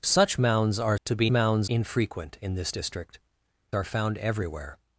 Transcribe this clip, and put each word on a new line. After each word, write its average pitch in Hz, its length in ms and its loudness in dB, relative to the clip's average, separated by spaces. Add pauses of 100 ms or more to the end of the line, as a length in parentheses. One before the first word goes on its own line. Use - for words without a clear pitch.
Such - 360 2
mounds 110 400 4
are 110 260 2
to 117 100 0
be 113 140 2
mounds 110 400 2
infrequent 110 720 -2
in 95 140 -4
this 90 180 -4
district, - 480 -10 (540)
are 101 100 -2
found 110 340 -2
everywhere. 85 640 -4 (200)